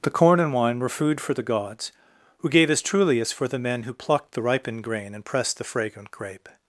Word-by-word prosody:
The - - 0
corn 170 +1 +6
and 165 -3 +2
wine 120 -1 +1
were 125 0 -2
food 150 +1 -1
for 145 - -2
the 125 - -4
gods 110 -2 -4 0.5
who - - -2
gave 165 -2 +6
as 155 - +3
truly 195 -12 +3
as 115 - -1
for 130 - -3
the 135 +1 -5
men 125 -1 -3
who 130 +3 -9
plucked 145 +3 -2
the 120 - -5
ripened 120 -2 -2
grain 110 -3 -7
and 105 -1 -15
pressed - - -1
the - - -8
fragrant 105 -2 -6
grape. 95 -1 -13
125 Hz, 240 wpm, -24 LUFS, 110-150 Hz, 0.5 s, corn